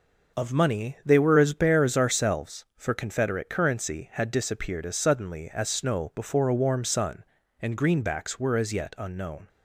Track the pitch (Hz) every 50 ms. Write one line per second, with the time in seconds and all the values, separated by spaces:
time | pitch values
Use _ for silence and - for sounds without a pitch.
0 | _ _ _ _ _ _ _ 123 123 120 127 147 170 156 113 104 110 131 139 -
1 | _ 143 143 143 143 156 156 147 147 147 147 _ 170 160 160 156 143 127 - 135
2 | 127 120 - - 123 110 90 76 71 - - - - _ _ _ - - - -
3 | - 107 - - 117 104 95 92 - _ - - 175 147 123 113 - - 78 80
4 | - _ - - 117 113 113 131 - - 107 - - - 92 82 78 87 - -
5 | - 160 147 123 104 90 85 78 80 - - - 107 - - - - 131 113 90
6 | 80 - _ - - - - 143 139 131 123 123 131 135 131 127 120 - - 127
7 | 107 80 - - - _ _ _ _ _ _ _ - 117 117 107 135 160 175 151
8 | 113 98 78 78 - - - - 123 135 120 113 113 104 107 95 78 - - -
9 | 107 92 90 92 95 85 76 73 98 _ _ _